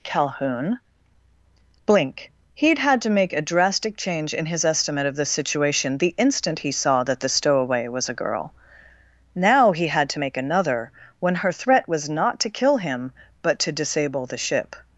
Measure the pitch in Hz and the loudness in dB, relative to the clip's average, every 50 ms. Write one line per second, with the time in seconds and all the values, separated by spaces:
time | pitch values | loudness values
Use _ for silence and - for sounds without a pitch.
0 | _ - - 170 147 135 127 - 139 135 123 120 139 185 247 254 _ _ _ _ | _ -2 0 0 0 0 -2 -4 -4 -2 -2 -2 -2 -4 -4 -4 _ _ _ _
1 | _ _ _ _ _ _ _ _ _ _ _ _ _ _ _ _ _ - 208 190 | _ _ _ _ _ _ _ _ _ _ _ _ _ _ _ _ _ 4 4 4
2 | 147 131 - - - - _ _ _ _ _ - 294 311 330 277 262 285 269 240 | 4 0 -6 -12 -20 -20 _ _ _ _ _ 2 2 2 4 4 4 2 2 2
3 | - 226 208 196 190 180 - 151 151 - 170 175 180 196 190 - - 220 208 - | 2 2 2 2 2 2 0 -4 -4 0 2 2 4 4 2 -2 -4 -6 -6 -6
4 | - 190 175 160 156 151 - - 160 156 170 160 - 160 156 - - - 147 143 | -6 -4 -4 -4 -4 -4 -4 -4 -4 -4 -4 0 0 0 0 0 -2 -2 -2 -2
5 | 139 143 135 147 147 - - - 139 - - 151 147 143 143 - - 135 135 139 | -2 -2 -2 -2 -2 -2 -2 -4 -4 -4 -2 0 0 0 0 0 -2 -2 0 0
6 | 180 175 - - 233 277 262 - - 180 160 - - 143 131 - - 147 135 127 | 0 -2 0 2 2 2 2 0 -2 -4 -4 -4 -4 -4 -4 0 2 2 2 2
7 | 123 127 131 - - 131 - - - 151 143 135 127 123 127 120 117 120 120 127 | 2 0 -2 -2 -2 -2 -2 0 2 2 2 2 2 2 0 -2 -2 -4 -4 -6
8 | 127 - 123 - - 104 110 95 76 - _ _ _ _ - - - - _ _ | -6 -6 -6 -6 -4 -4 -4 -4 -6 -10 _ _ _ _ -20 -20 -20 -20 _ _
9 | _ _ _ _ _ _ _ 180 180 202 254 277 254 214 175 160 175 151 143 156 | _ _ _ _ _ _ _ 0 4 4 6 6 6 4 4 2 -2 0 0 0
10 | 147 139 - 151 143 135 - 135 131 139 165 190 185 151 127 117 113 - _ - | 0 0 -2 -4 -4 -4 -4 -4 -4 0 0 0 2 0 -2 -2 -4 -8 _ -20
11 | - - _ _ 180 180 180 175 - 185 175 - - 247 262 247 - - 165 151 | -20 -20 _ _ -2 -2 0 0 -2 -4 -4 -2 2 4 4 4 4 0 -4 -4
12 | 147 147 151 156 185 240 233 - - 220 - - 254 277 294 247 175 147 131 123 | -2 -4 -2 0 0 0 -2 -2 -8 -8 -4 0 2 2 2 2 0 -4 -4 -4
13 | 123 131 _ - - _ _ _ - 170 143 - - 165 147 147 151 - - 156 | -6 -8 _ -16 -20 _ _ _ 0 0 0 2 -2 -4 -2 -4 -4 -2 0 -2
14 | 147 143 135 139 127 - - - - - 151 123 - _ - - - _ _ | -2 0 -2 -4 -6 -6 -8 -8 -4 -2 -2 -2 -2 _ -14 -20 -20 _ _